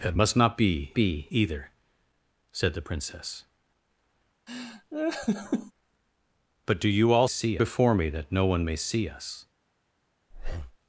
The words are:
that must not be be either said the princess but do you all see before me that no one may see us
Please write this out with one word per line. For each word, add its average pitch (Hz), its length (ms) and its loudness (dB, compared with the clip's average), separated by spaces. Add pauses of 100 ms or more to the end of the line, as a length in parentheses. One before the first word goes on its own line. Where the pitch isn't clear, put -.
that 90 160 -2
must 104 180 4
not 117 220 4
be 82 380 0
be 85 380 0
either 90 400 -2 (800)
said 87 220 0
the 85 80 -6
princess - 640 -10 (3250)
but 92 160 0
do 107 80 2
you 110 240 4
all 120 140 6
see 113 340 -2
before 120 360 4
me 80 140 2
that 73 240 -6
no 95 120 4
one 87 200 2
may 80 100 -2
see 107 320 -4
us - 380 -14 (1400)